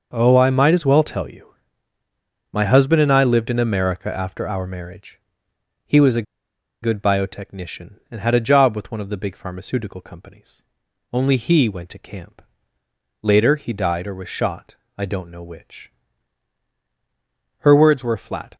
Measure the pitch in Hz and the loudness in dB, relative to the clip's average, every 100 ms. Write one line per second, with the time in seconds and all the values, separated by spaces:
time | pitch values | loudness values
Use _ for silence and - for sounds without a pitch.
0 | _ 120 120 127 131 131 143 170 139 143 | _ 0 4 6 4 4 2 2 2 2
1 | 151 98 - - - _ _ _ _ _ | 2 -6 -8 -12 -20 _ _ _ _ _
2 | _ _ _ _ _ 104 101 131 135 156 | _ _ _ _ _ -4 4 4 4 2
3 | 147 135 131 117 113 120 120 98 92 90 | 4 2 4 2 0 -2 0 0 0 -2
4 | 104 - 95 - 92 98 92 90 87 92 | -6 -6 -6 -6 -6 -6 -6 -8 -12 -16
5 | - _ _ _ _ _ _ _ _ 147 | -20 _ _ _ _ _ _ _ _ 4
6 | 143 117 107 _ _ _ _ _ 117 107 | 4 2 -6 _ _ _ _ _ -4 -2
7 | 101 98 95 - 98 98 87 - - - | 0 0 -2 -8 -14 -12 -12 -12 -18 -20
8 | _ 113 113 120 113 143 131 107 - 110 | _ -6 0 0 2 4 4 0 -8 -8
9 | 98 98 101 - 92 90 - 123 107 92 | -6 -6 -8 -8 -12 -12 -6 -6 -6 -12
10 | - 87 - 90 _ _ _ _ _ _ | -16 -18 -18 -20 _ _ _ _ _ _
11 | _ 123 135 131 - 170 120 92 85 - | _ -2 0 0 2 2 2 -2 -14 -18
12 | - 98 85 _ _ _ _ _ _ _ | -14 -14 -14 _ _ _ _ _ _ _
13 | _ _ 104 104 117 147 - 101 92 85 | _ _ 2 4 4 0 -4 -4 -2 -4
14 | 95 95 92 - 107 87 _ _ _ - | -6 -12 -12 -4 -4 -4 _ _ _ -10
15 | 98 95 87 85 85 82 _ - - _ | -6 -6 -8 -16 -14 -16 _ -20 -20 _
16 | _ _ _ _ _ _ _ _ _ _ | _ _ _ _ _ _ _ _ _ _
17 | _ _ _ _ _ _ 147 147 156 143 | _ _ _ _ _ _ 4 6 6 4
18 | 120 110 - 87 87 | -2 -6 -6 -10 -10